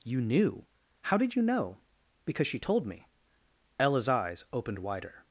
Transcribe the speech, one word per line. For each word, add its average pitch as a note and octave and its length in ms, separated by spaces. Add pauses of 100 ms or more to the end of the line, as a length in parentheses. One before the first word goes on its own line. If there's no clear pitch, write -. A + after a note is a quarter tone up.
"You B2 180
knew? C3 440 (360)
How - 160
did B3 180
you B3 60
know?" A3 360 (480)
"Because - 220
she B2 120
told G3+ 260
me." F2+ 220 (720)
Ella's C3+ 300
eyes F#2 440
opened A2+ 260
wider. F#2+ 360 (140)